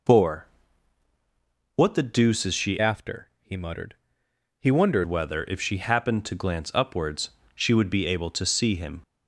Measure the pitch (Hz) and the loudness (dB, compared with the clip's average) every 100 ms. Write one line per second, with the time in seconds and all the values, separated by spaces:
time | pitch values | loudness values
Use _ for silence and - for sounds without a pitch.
0 | - 117 85 78 - _ _ _ _ _ | 8 6 6 -4 -14 _ _ _ _ _
1 | _ _ _ _ _ _ _ - 196 214 | _ _ _ _ _ _ _ 2 2 2
2 | 127 123 117 110 95 - 101 95 110 104 | 0 4 4 4 -2 -2 -4 0 0 -2
3 | - - - _ _ 95 87 - 87 _ | -8 -12 -14 _ _ -10 -8 -10 -12 _
4 | _ _ _ _ _ _ 135 139 196 117 | _ _ _ _ _ _ 0 4 4 2
5 | 87 85 78 78 - 92 - 98 - 117 | 0 -2 -2 -6 -6 -6 -4 -6 0 0
6 | - 110 107 90 95 85 76 - 135 - | 0 -2 -4 -4 -2 -4 -2 -4 -2 -4
7 | 78 78 - _ _ - - 113 98 101 | -4 -6 -10 _ _ -6 2 2 2 0
8 | 85 90 82 - 92 - 117 90 78 82 | -2 -2 -4 -4 -4 -2 -2 -2 -6 -12
9 | _ _ | _ _